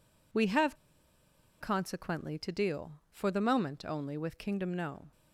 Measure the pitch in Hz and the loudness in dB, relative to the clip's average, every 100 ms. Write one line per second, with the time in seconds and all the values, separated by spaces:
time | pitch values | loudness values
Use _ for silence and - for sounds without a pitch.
0 | _ _ _ 220 214 247 311 - _ _ | _ _ _ 2 4 6 4 0 _ _
1 | _ _ _ _ _ _ - 190 180 180 | _ _ _ _ _ _ 0 0 0 -6
2 | - 165 - 156 - 175 202 143 - 147 | -4 -4 -4 -6 -6 0 0 0 -6 -14
3 | _ - 202 190 214 254 160 147 - 151 | _ -2 0 2 4 4 2 -4 -4 -4
4 | 143 147 165 - - 196 180 180 165 - | -2 -4 -4 -4 -4 -2 -2 -2 -4 -6
5 | - _ _ | -16 _ _